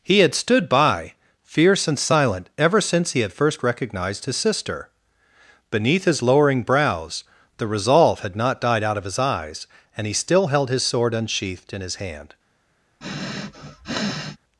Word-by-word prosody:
He 185 Hz, +3 st, +4 dB
had -, -, +6 dB
stood 255 Hz, +2 st, +2 dB
by, -, -, +2 dB, 0.3 s
fierce 190 Hz, +4 st, +3 dB
and 155 Hz, -4 st, -1 dB
silent 120 Hz, -, +1 dB
ever 165 Hz, +9 st, +4 dB
since 170 Hz, -2 st, 0 dB
he 135 Hz, -, -1 dB
had 105 Hz, -6 st, -2 dB
first 150 Hz, +4 st, -1 dB
recognized 105 Hz, -6 st, -4 dB
his 130 Hz, -2 st, -4 dB
sister; 215 Hz, -, -2 dB, 0.8 s
beneath 135 Hz, -, 0 dB
his 165 Hz, -9 st, +1 dB
lowering 135 Hz, 0 st, +4 dB
brows 125 Hz, -, 0 dB, 0.3 s
the 120 Hz, -, -5 dB
resolve 105 Hz, -2 st, +4 dB
had -, -, -8 dB
not 125 Hz, +5 st, -1 dB
died 120 Hz, -4 st, +1 dB
out 105 Hz, 0 st, -2 dB
of 100 Hz, -, -6 dB
his 100 Hz, +2 st, -6 dB
eyes, 100 Hz, -, -3 dB, 0.3 s
and 110 Hz, -, -6 dB
he 105 Hz, -, -5 dB
still 185 Hz, -, +2 dB
held 140 Hz, -4 st, 0 dB
his 130 Hz, -1 st, 0 dB
sword 120 Hz, -1 st, 0 dB
unsheathed 100 Hz, -5 st, -5 dB
in 100 Hz, -, -9 dB
his 90 Hz, -1 st, -7 dB
hand. 75 Hz, -7 st, -12 dB
125 Hz, 155 wpm, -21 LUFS, 105-150 Hz, 0.8 s, had